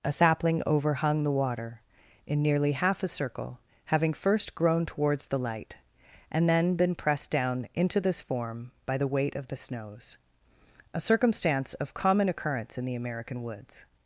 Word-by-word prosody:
A 140 - 0
sapling 165 +1 +4
overhung 150 0 +1
the 145 - +1
water, 120 -4 -3 0.4
in 150 0 -1
nearly 145 -1 +3
half 185 +8 0
a - - +1
circle, 125 -5 -3 0.3
having 155 0 +2
first 205 +5 0
grown 165 0 +3
towards 145 -3 -1
the 135 - -1
light, 115 -4 -6 0.5
and 165 +2 +2
then 165 +2 +3
been 180 0 +2
pressed 150 -2 0
down 125 -4 -1
into 185 +4 +2
this 185 -3 +2
form 120 -1 -6 0.2
by 130 0 0
the 140 0 0
weight 140 +1 -1
of 135 -2 -8
the 135 - -6
snows; 110 -5 -4 0.7
a - - -4
circumstance 180 - +4
of 145 0 -6
common 195 +1 +3
occurrence 140 -9 -3
in 125 - -4
the 125 -1 -4
American 120 +1 -7
woods. 110 -4 -9
145 Hz, 165 wpm, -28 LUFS, 125-165 Hz, 0.7 s, sapling